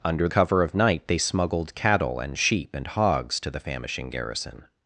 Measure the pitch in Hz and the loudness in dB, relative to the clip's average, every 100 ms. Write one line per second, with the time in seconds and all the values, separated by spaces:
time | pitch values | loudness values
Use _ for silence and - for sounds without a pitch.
0 | 85 80 85 101 90 92 87 98 113 82 | -2 0 2 4 4 4 2 4 2 2
1 | - 85 - 95 87 85 80 - 110 101 | 0 0 2 0 0 0 -4 -2 2 4
2 | 67 62 67 67 - 104 - 69 65 - | 2 -2 -6 -2 2 2 -2 -8 -6 0
3 | 107 71 60 - - 69 73 65 62 - | 2 2 -2 -6 -4 -6 -8 -8 -6 -8
4 | 64 62 57 - - 60 - _ | -6 -6 -6 -6 -8 -14 -20 _